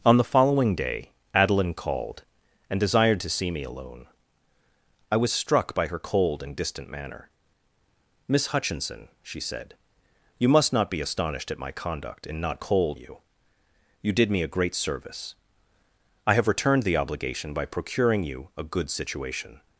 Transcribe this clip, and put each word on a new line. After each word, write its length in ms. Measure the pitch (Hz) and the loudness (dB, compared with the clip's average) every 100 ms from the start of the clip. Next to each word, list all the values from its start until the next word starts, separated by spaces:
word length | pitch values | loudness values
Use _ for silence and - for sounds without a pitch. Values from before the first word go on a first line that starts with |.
On 140 | 120 120 | 6 6
the 60 | |
following 500 | 120 131 135 139 120 | 6 4 6 4 2
day 380 | 90 64 57 - _ _ | 2 -2 -6 -10 _ _
Adeline 440 | 98 98 98 90 | 4 6 6 2
called, 480 | 82 - 65 55 - _ _ _ _ _ | -2 -4 -4 -6 -12 _ _ _ _ _
and 80 | 95 | 0
desired 400 | 98 117 113 101 | 4 4 4 2
to 100 | 82 | -2
see 220 | - 90 | -4 -4
me 120 | 82 | -4
alone. 420 | 65 64 65 62 58 _ _ _ _ _ _ _ _ _ _ | -6 -10 -12 -16 -20 _ _ _ _ _ _ _ _ _ _
I 60 | 113 | 2
was 140 | 117 | 2
struck 440 | - - 143 - | 0 2 2 2
by 120 | - 80 | -2 -2
her 120 | 82 | -4
cold 420 | - 101 90 73 | -2 2 2 0
and 140 | 71 | -8
distant 340 | 71 82 - 69 | -6 -6 -6 -12
manner. 400 | 71 69 - - _ _ _ _ _ _ _ _ _ - | -10 -10 -12 -18 _ _ _ _ _ _ _ _ _ -2
'Miss 200 | 139 - | 0 0
Hutchinson,' 600 | 143 - 78 - 55 55 _ | -2 -2 -6 -8 -10 -18 _
she 180 | - 80 | -14 -10
said, 360 | - 58 - - _ _ _ _ _ _ | -8 -10 -12 -20 _ _ _ _ _ _
'you 100 | 123 | 6
must 240 | 151 - | 6 4
not 160 | 120 98 | 0 0
be 120 | 82 | -2
astonished 500 | 71 - 80 67 - | -4 -2 -2 -4 -6
at 80 | 73 | -6
my 120 | 67 | -6
conduct 540 | - 85 78 60 - | -6 -6 -6 -8 -12
in 160 | - 80 | -10 -4
not 220 | 82 - | -4 -4
cold 420 | - 98 82 69 | 0 2 2 -2
you. 220 | 62 67 _ _ _ _ _ _ _ _ | -14 -20 _ _ _ _ _ _ _ _
You 100 | 104 | -2
did 180 | 101 110 | 2 2
me 140 | 98 | 2
a 60 | 82 | 0
great 260 | 92 90 | 0 -2
service: 600 | - - 67 - - - - _ _ _ _ _ _ _ _ - | -2 -4 -6 -8 -14 -16 -18 _ _ _ _ _ _ _ _ 2
I 60 | |
have 160 | 107 110 | 4 4
returned 340 | 101 139 135 | 2 2 2
the 140 | 101 80 | 2 0
obligation 560 | 69 73 65 64 76 | 0 -4 -6 -6 -6
by 100 | 73 | -6
procuring 640 | 69 - - - 120 107 | -4 -6 -4 0 2 2
you 240 | 78 65 67 - | -2 -6 -12 -12
a 60 | |
good 260 | 80 92 76 | -6 -4 -4
situation. 680 | - 69 71 67 - 55 57 _ | -6 -6 -6 -6 -8 -12 -18 _